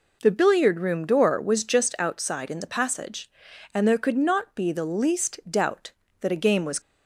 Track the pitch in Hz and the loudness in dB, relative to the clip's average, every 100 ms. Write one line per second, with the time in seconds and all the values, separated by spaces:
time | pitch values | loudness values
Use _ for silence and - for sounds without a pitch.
0 | _ _ 220 208 381 381 254 170 185 165 | _ _ 2 4 4 4 2 2 -2 -4
1 | 165 262 196 139 196 220 220 247 247 - | 0 4 4 2 0 -2 2 0 0 -2
2 | 170 - - 151 131 160 170 226 254 - | -4 -4 -6 -6 -6 -8 -6 -4 -4 -4
3 | - - - _ - - - 202 214 226 | -8 -12 -16 _ -20 -20 -6 0 2 2
4 | 269 247 302 370 - - 180 165 160 180 | 0 0 2 0 -2 -4 -2 -2 -4 0
5 | 277 349 - - - 202 165 - - _ | 0 0 -4 -8 -4 0 0 -4 -16 _
6 | _ _ 233 175 214 202 156 139 _ _ | _ _ -4 0 2 2 0 -6 _ _